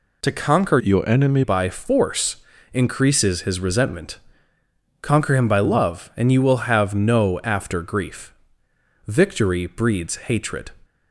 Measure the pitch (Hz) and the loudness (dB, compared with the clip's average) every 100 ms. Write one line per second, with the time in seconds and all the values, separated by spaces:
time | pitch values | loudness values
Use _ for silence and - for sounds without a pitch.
0 | _ _ 143 - - 160 196 139 98 95 | _ _ -6 -4 0 2 4 2 4 2
1 | - 123 139 139 131 95 92 - - 269 | 4 2 4 2 2 0 0 -6 0 0
2 | - - - - _ - _ 127 123 - | 2 -2 -6 -8 _ -20 _ -2 0 2
3 | 135 139 101 87 - 90 92 95 131 87 | 2 2 0 0 -4 -4 -2 0 -2 -4
4 | 73 - - _ _ _ _ _ _ _ | -14 -18 -20 _ _ _ _ _ _ _
5 | - 147 147 135 117 101 101 220 95 85 | 0 0 2 0 2 2 2 0 0 -4
6 | - - 120 131 131 127 113 113 98 101 | -16 -2 2 4 4 2 2 2 2 0
7 | 104 117 101 90 113 101 - 87 82 104 | 2 2 2 -2 -4 -4 -4 -6 -4 -6
8 | 82 - - _ _ _ _ _ _ _ | -6 -12 -20 _ _ _ _ _ _ _
9 | - 110 196 - 101 90 87 - 117 98 | -4 0 0 2 -2 0 -4 -2 0 0
10 | 82 - - 110 - 62 - - _ _ | -4 -10 -4 -4 -4 -12 -14 -20 _ _
11 | _ | _